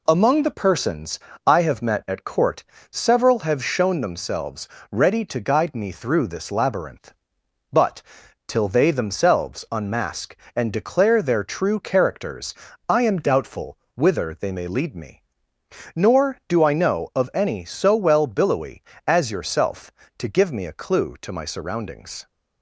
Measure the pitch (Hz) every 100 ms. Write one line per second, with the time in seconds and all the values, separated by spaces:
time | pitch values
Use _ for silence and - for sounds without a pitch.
0 | - 165 220 302 285 - 190 170 - 78
1 | 76 - - - - 160 165 123 117 104
2 | - 95 - - 113 - _ - _ -
3 | - 240 247 247 151 143 123 - 185 175
4 | 107 85 - 92 71 67 - - - 101
5 | 160 226 202 131 104 147 170 120 101 85
6 | 110 165 107 85 - 104 131 107 76 -
7 | - _ _ _ _ _ _ 156 131 -
8 | _ - - _ - 117 104 120 151 135
9 | 107 - 175 117 71 - - 113 101 117
10 | 90 - - - - - 117 104 - -
11 | 208 233 143 113 98 - 196 214 - 196
12 | 143 - 85 67 - - - - - 214
13 | 233 185 151 135 123 - 71 - _ -
14 | 165 135 82 82 98 92 87 104 160 92
15 | 69 - _ _ _ _ _ - - -
16 | 202 254 277 254 _ 170 151 147 170 87
17 | 82 139 127 170 196 104 87 - 190 220
18 | 180 151 147 101 190 101 73 58 _ -
19 | - 170 123 98 82 - 123 - - _
20 | - _ 113 175 190 120 87 - - 185
21 | 78 60 - 87 78 95 80 110 98 58
22 | - - - _ _ _